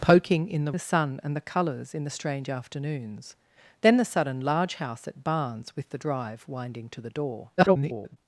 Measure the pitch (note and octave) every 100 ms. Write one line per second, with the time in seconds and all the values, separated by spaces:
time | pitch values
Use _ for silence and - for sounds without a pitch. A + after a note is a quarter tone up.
0 | - F3 - E3+ E3 D#3 D3 E3+ - E3+
1 | D3 C3 D3 D3 - F3+ E3+ A#2+ B2 D#3+
2 | C#3+ - D#3 C#3 C3+ B2+ - C#3+ D3 D3
3 | A2+ G#2 - - _ _ - _ A3 B3
4 | A#3 F3 C#3 C3 C3+ D#3 F3+ - C#3 A#2
5 | - - D3 D#3+ C3 A2 - - - C3+
6 | D3+ C3 A2+ A2+ - C3 B2 A#2 A2+ -
7 | A2+ D3+ C#3+ A2+ A2+ - F3+ F3 D3 A2+
8 | G#2 -